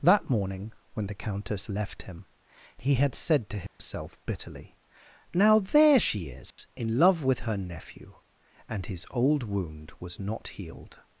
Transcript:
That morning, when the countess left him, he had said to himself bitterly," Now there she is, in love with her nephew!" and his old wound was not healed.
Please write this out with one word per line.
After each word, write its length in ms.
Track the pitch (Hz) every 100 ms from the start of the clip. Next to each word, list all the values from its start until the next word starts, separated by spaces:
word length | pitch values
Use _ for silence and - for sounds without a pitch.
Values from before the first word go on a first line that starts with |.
That 280 | 143 202 -
morning, 420 | 117 95 95 107 - _
when 120 | -
the 80 | 98
countess 560 | 98 110 98 - 104 -
left 340 | 101 101 -
him, 240 | - 85 - _ _ - -
he 200 | - 135
had 180 | 127 139
said 380 | - - 147 107
to 80 | 104
himself 600 | 85 _ - 92 78 -
bitterly," 540 | - 98 - 71 80 _ _ _ - - _
Now 260 | 170 208 214
there 400 | 190 294 311 277
she 300 | - 104 76
is, 360 | 64 - - -
in 220 | - 113 117
love 260 | 180 170
with 180 | 135 127
her 160 | 113 101
nephew!" 580 | 90 82 - - 95 - _ _ _ _ -
and 180 | 107 92
his 180 | 92 -
old 320 | 123 131 151
wound 480 | 113 101 82 76 78 -
was 200 | 90 -
not 280 | 98 110 -
healed. 540 | - 85 131 107 - _ _